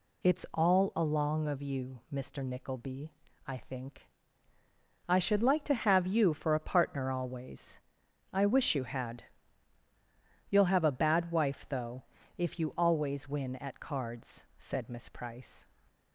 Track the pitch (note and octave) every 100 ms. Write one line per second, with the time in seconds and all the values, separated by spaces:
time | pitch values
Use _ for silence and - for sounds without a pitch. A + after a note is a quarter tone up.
0 | _ _ F3+ F3+ - - E3+ F#3 G3 -
1 | D#3 D3+ D3 D#3 D3+ C#3 C#3+ C3+ B2+ C3
2 | _ C#3 C3 - C3 B2+ - B2+ C3 C3
3 | D3+ _ - _ - C3 - B2+ C3+ -
4 | - _ _ _ _ _ _ _ _ _
5 | - F#3 - G#3 A#3+ D4+ - B3+ G#3+ F#3+
6 | F3+ G#3+ G3 D3+ D#3+ D#3 - F3+ D#3+ C#3+
7 | C3 C3 B2+ B2 C3 C#3 - - _ _
8 | _ _ _ F#3+ G3+ B3+ - C#3+ B2 C#3
9 | A#2 A#2+ - _ _ _ _ _ _ _
10 | _ _ _ _ - G3 F#3 F#3 D#3+ B2+
11 | D#3 E3 E3+ E3 C#3+ C#3 - C3 A#2+ B2+
12 | - - - - F3 - D#3 - E3+ D#3+
13 | C#3+ C#3 C#3 C#3+ C3 B2+ C#3 - - C#3
14 | A#2 A#2 - - - - - C#3+ A#2 A#2+
15 | - - A#2+ A#2+ - - - _ _ _
16 | _